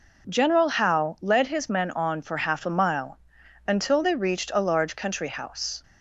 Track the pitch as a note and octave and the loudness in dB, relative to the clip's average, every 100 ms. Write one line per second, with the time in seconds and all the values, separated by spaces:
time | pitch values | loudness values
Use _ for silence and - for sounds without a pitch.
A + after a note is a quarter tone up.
0 | - _ - F#3 C#4+ E4 D#4+ - G3+ D#3+ | -20 _ -4 2 4 4 4 2 2 4
1 | D#3 - F#3+ A3 C4+ D#4 B3+ F#3+ F3+ - | 0 -4 2 2 2 -2 -2 -2 0 -2
2 | E3 D#3+ - D#3+ E3 D#3 F3 E3+ F#3+ D3 | -2 -2 -4 -4 -2 -2 0 2 2 0
3 | C3 - - - - - - G3+ - C#4+ | -4 -14 -20 -20 -20 -10 -2 -2 2 2
4 | F4 D#4 F#3+ F3+ - G3+ F#3+ E3 D#3+ - | 2 0 0 -2 -2 0 2 2 0 -4
5 | G3 F#3+ D3 C3 B2+ - - - - _ | -6 -4 -8 -8 -12 -8 -8 -8 -16 _